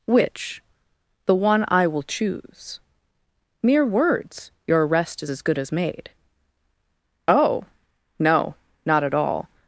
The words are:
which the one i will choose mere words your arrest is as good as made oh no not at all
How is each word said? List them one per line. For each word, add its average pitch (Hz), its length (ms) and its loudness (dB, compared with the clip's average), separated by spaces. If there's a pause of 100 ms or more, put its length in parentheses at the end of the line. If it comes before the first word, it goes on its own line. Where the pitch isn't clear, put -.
which - 580 0 (640)
the 190 80 4
one 214 320 2
i 180 180 4
will 151 160 -2
choose - 800 -8 (800)
mere 285 240 4
words 262 640 -2 (140)
your 160 220 2
arrest 165 340 -2
is 147 100 -8
as 135 140 -8
good 151 160 0
as 135 140 -6
made 165 380 -4 (1160)
oh 185 380 2 (520)
no 156 380 0 (300)
not 156 180 2
at 143 120 -4
all 147 340 -4 (180)